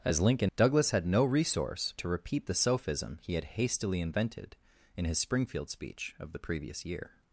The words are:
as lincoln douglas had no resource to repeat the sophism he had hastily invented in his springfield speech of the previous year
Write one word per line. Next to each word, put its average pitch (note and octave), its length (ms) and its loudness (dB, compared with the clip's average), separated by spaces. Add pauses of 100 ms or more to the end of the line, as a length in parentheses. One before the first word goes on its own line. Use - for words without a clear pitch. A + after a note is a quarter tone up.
as E2 160 0
lincoln G#2 360 4
douglas C#3 340 4
had F2+ 160 2
no G2+ 180 4
resource C3+ 760 0
to - 80 -6
repeat F2 400 -2
the - 80 -2
sophism - 680 0
he F2 120 -4
had D#2+ 100 0
hastily G#2+ 560 -2
invented F#2 560 -2 (400)
in F#2 80 -2
his D#2+ 140 0
springfield A#2 520 -2
speech - 500 -12
of D#2 120 -10
the - 60 -10
previous - 460 -6
year - 280 -8 (200)